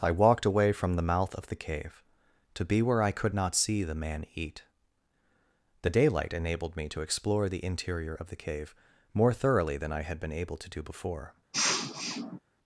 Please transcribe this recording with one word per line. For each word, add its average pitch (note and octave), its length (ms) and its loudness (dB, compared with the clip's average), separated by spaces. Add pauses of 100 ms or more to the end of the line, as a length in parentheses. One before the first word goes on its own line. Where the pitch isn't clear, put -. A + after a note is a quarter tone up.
I E2+ 60 4
walked G#2+ 380 6
away G#2 240 6
from F2+ 240 0
the E2+ 80 2
mouth F2 320 2
of - 120 -10
the - 80 -4
cave D2+ 460 -8 (540)
to F2 100 -2
be G#2 160 4
where A#2 220 4
I G2+ 80 4
could G2 240 0
not F#2+ 200 0
see G#2 300 0
the D#2+ 100 -4
man D#2 400 -4
eat. D#2 300 -8 (1200)
The F2 80 2
daylight A2+ 420 2
enabled E2 460 -2
me D2+ 100 -6
to D#2 140 -6
explore G#2 480 0
the F2+ 140 -6
interior E2+ 500 -4
of D#2+ 160 -10
the - 80 -12
cave D2+ 400 -8 (380)
more A#2 180 6
thoroughly F2+ 460 2
than D2+ 160 -4
I D2+ 80 -2
had D#2 180 -6
been D#2 140 -6
able E2 240 -6
to - 120 -16
do D#2+ 120 -8
before. - 540 -10 (1300)